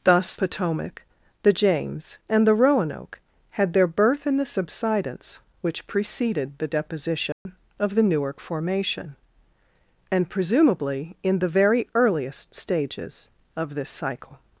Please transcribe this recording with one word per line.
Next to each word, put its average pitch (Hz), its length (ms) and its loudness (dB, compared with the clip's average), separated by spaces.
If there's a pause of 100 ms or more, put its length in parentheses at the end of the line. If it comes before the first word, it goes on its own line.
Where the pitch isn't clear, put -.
Thus 180 320 4
Potomac, 170 680 -4 (380)
the 202 100 6
James 156 680 -2 (100)
and 220 180 4
the 220 80 6
Roanoke 214 680 0 (300)
had 196 220 0
their 185 140 6
birth 220 400 2
in 269 100 0
the 277 80 0
subsidence 190 960 -4 (220)
which - 260 -4
preceded 202 720 -2
the 156 80 -4
deposition 156 880 -6 (240)
of 202 160 -2
the 220 80 4
Newark 147 380 0
formation, 170 760 -4 (960)
and 180 180 2
presumably 170 920 0
in 190 160 0
the 180 100 0
very 202 460 2
earliest 165 600 0
stages - 760 -4 (260)
of 151 180 -6
this 139 160 -6
cycle. 135 500 -8 (200)